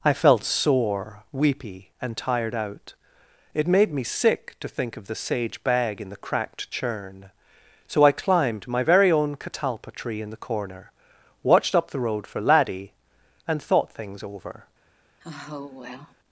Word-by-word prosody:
I 150 - +5
felt 135 -7 +6
sore, 110 -7 +1
weepy, 130 -10 -2
and 115 -3 -6
tired 120 -2 -2
out. 105 -2 -7 0.6
It 150 +1 -1
made 190 0 +4
me 135 -3 -2
sick - - 0
to - - -6
think 120 -3 -5
of 100 - -12
the 110 - -6
sage 115 +1 -4
bag 125 -5 0
in 100 - -9
the 100 - -11
cracked - - -5
churn, 95 -5 -6 0.5
so 145 - +5
I 145 - +8
climbed 140 - 0
my 125 +1 0
very 185 +3 +7
own 150 -2 +2
catalpa 135 -4 -6
tree 110 -3 -6
in 105 -1 -9
the 110 - -11
corner, 100 -5 -7 0.5
watched - - +5
up - - +2
the - - -5
road 110 -4 -3
for - - -6
Laddie, 130 -11 +3 0.5
and - - -2
thought - - +1
things 100 -3 -11
over. 100 -2 -12
115 Hz, 155 wpm, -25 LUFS, 105-140 Hz, 0.6 s, I